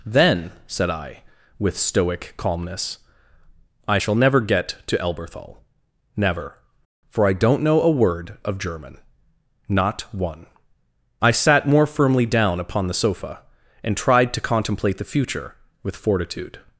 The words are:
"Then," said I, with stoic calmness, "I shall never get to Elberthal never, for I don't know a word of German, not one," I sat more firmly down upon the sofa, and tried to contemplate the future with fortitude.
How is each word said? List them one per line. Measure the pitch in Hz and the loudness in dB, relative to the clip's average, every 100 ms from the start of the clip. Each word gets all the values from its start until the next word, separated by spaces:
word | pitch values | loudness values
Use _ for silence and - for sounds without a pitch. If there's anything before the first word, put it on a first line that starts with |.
"Then," | 107 123 170 92 85 - | 0 2 4 2 -4 -16
said | - - 87 | -12 -2 -2
I, | 80 71 - - _ _ _ | -2 -10 -16 -20 _ _ _
with | 101 - | -4 -2
stoic | - - 87 85 - - | 0 0 0 -4 -10 -6
calmness, | 101 85 87 90 - - _ _ _ _ - _ _ _ | -6 -4 -8 -8 -10 -12 _ _ _ _ -20 _ _ _
"I | - 101 | -2 0
shall | - | 2
never | 107 131 135 | 2 4 4
get | 101 95 - - - | 2 0 0 -12 -4
to | 117 | -2
Elberthal | 90 85 82 - - - _ _ _ _ _ | -2 -6 -10 -14 -18 -20 _ _ _ _ _
never, | - 101 85 73 - _ _ _ _ _ | -2 -2 -2 -10 -16 _ _ _ _ _
for | - | 0
I | 101 | 2
don't | 92 113 139 | 4 4 4
know | 156 156 | 2 4
a | 170 | 4
word | 147 104 85 85 104 | 4 2 2 -10 -10
of | - 95 | -8 -6
German, | 90 82 69 - _ _ _ _ _ _ - | -8 -10 -14 -20 _ _ _ _ _ _ -2
not | 95 95 110 - | 0 0 -2 -12
one," | 101 90 80 - _ _ _ _ _ _ _ | -6 -6 -6 -20 _ _ _ _ _ _ _
I | 117 | 0
sat | 117 160 143 143 | 2 4 4 4
more | 147 151 | 4 4
firmly | - 135 131 117 | 2 2 4 2
down | 117 104 87 | 2 2 0
upon | 87 104 | -4 -4
the | 92 | -2
sofa, | 87 110 90 76 - _ _ _ _ | 0 -2 -2 -10 -14 _ _ _ _
and | - 101 | -6 -2
tried | - 123 123 | 2 4 2
to | 117 | -2
contemplate | - 113 104 104 104 92 | -2 -2 -2 -2 -2 -2
the | - | -4
future | 143 131 80 64 - _ _ | -4 -2 -6 -10 -18 _ _
with | 101 - | -10 -4
fortitude. | 110 95 85 - - - - | 0 0 -2 -8 -12 -14 -20